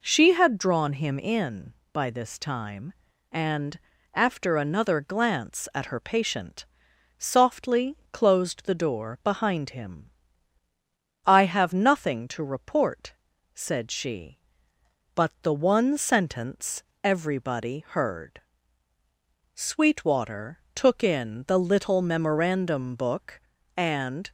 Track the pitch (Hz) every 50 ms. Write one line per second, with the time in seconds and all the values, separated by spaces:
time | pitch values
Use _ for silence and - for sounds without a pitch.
0 | - - - - 311 359 359 339 370 311 226 185 - 185 175 160 151 147 143 135
1 | 165 147 139 139 - 202 226 226 185 131 110 92 - 117 - _ _ _ _ 151
2 | 139 123 113 123 113 - - - - 147 131 120 110 104 101 98 120 170 - _
3 | _ _ _ _ _ _ - 160 160 156 151 147 143 143 - - _ _ _ _
4 | _ _ - - 220 247 - - - 185 165 151 143 147 160 208 226 - 170 151
5 | 143 - 190 214 233 233 190 135 110 - - - - - - 143 131 - 135 117
6 | _ - - 226 220 - - 120 92 - _ - - _ _ _ _ _ _ _
7 | _ _ _ _ - - - 254 254 247 - - - 254 240 233 247 269 302 _
8 | _ _ - - 233 202 190 185 180 175 - - _ - 185 165 170 151 123 107
9 | 110 110 120 _ _ 208 196 - 226 208 185 160 139 131 - 127 110 92 90 76
10 | 107 - _ _ _ _ _ _ _ _ _ _ _ _ _ _ _ _ _ _
11 | _ _ _ _ _ 190 190 190 196 180 175 202 185 170 185 185 208 262 285 -
12 | - 180 127 113 117 123 - - 156 135 135 127 _ - - - 262 151 127 _
13 | - - _ _ _ _ _ _ _ _ _ - - - 165 127 113 - - -
14 | - 135 113 92 80 67 - _ _ _ _ _ _ _ _ _ _ _ _ _
15 | _ _ _ - 165 156 _ _ - 165 151 143 156 185 202 220 240 262 294 285
16 | - - 262 214 180 151 - 120 117 127 - _ - - - - _ _ _ _
17 | - 202 196 180 160 151 143 131 - 131 123 117 110 120 131 151 - - - 175
18 | 135 110 90 82 80 78 _ - _ _ _ _ _ _ _ _ _ _ _ _
19 | _ _ _ _ _ _ _ _ _ _ _ - - - - - 311 302 294 -
20 | - 160 143 131 110 104 107 101 107 113 170 _ _ _ _ - - 262 240 -
21 | - 196 160 135 120 110 107 117 131 - 185 185 180 175 202 196 - - 196 185
22 | 180 175 165 165 160 156 151 151 165 180 185 190 185 170 156 135 127 127 123 117
23 | 131 120 127 - _ - - - _ _ _ _ _ _ _ - 175 165 151 139
24 | 131 127 127 156 202 -